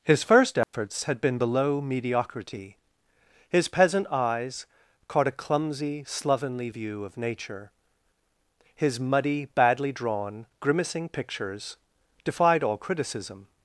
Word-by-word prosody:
His 155 -2 +5
first 250 +3 +7
efforts 105 -3 -2
had 140 -6 -3
been 130 -2 +1
below 135 +4 +1
mediocrity; 120 -7 -4 0.7
his 175 -1 +4
peasant 185 +2 +4
eyes 125 -2 -2 0.4
caught 140 -1 +3
a 135 - -3
clumsy, 150 -1 -3
slovenly 135 -3 -2
view 110 -2 -8
of 100 - -13
nature; 110 -4 -7 1.0
his 140 -6 0
muddy, 140 +2 0
badly 135 +3 +4
drawn, 110 -2 -5
grimacing 165 +3 0
pictures, 105 -8 -7 0.5
defied 170 -2 +4
all 105 - 0
criticism. 100 -1 -6
130 Hz, 115 wpm, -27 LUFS, 115-145 Hz, 1.0 s, first